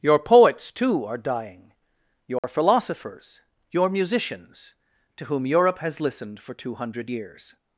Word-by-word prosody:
Your 150 +1 +6
poets 230 +10 +7
too 250 - 0
are 115 +3 -7
dying, 115 -6 -8 0.5
your - - -5
philosophers, - - -1 0.3
your 180 +2 +1
musicians, 190 - -3 0.4
to - - -10
whom 140 -3 -4
Europe 180 +6 +3
has 160 -1 -5
listened 110 -7 -4
for 125 +4 -14
two 125 - -9
hundred 120 +1 -9
years. 120 -3 -9
140 Hz, 140 wpm, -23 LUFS, 120-180 Hz, 0.5 s, poets